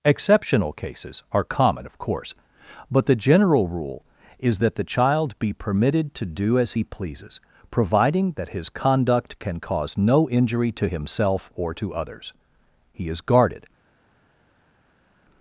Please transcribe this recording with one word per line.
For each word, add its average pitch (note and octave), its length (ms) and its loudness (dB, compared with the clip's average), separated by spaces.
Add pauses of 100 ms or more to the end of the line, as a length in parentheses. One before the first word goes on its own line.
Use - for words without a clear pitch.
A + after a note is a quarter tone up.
Exceptional C#3+ 680 2
cases - 480 -12 (100)
are G2+ 120 2
common, F2+ 420 0
of - 140 -20
course; - 340 -6 (560)
but B2+ 160 2
the C3+ 100 4
general C#3 520 4
rule D#2 360 -8 (360)
is A#2+ 180 0
that A2 160 2
the G#2+ 100 -4
child C#3+ 540 0
be G#2 160 -2
permitted C#3 640 0
to A2+ 100 -6
do G2 320 0
as B2 160 0
he A2 140 -2
pleases, - 560 -12 (280)
providing B2 680 2
that F2 140 -8
his E2+ 180 -6
conduct B2 720 0
can E2+ 200 -6
cause D#2 380 -4
no B2 320 4
injury A#2+ 420 0
to A2 160 -2
himself F#2 680 -2
or E2+ 180 -4
to E2+ 220 -6
others. C#2+ 380 -8 (580)
He F2 160 -8
is E2 140 -6
guarded - 460 2 (1700)